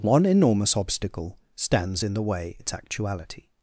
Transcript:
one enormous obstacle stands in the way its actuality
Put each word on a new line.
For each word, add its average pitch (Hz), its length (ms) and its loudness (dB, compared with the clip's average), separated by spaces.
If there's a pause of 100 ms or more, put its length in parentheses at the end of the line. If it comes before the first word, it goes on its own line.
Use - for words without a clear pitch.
one 131 240 4
enormous 135 500 4
obstacle 92 640 -4 (180)
stands 95 480 -2
in 104 120 -4
the 110 80 -2
way 90 360 -6
its - 160 -10
actuality 98 760 -8 (140)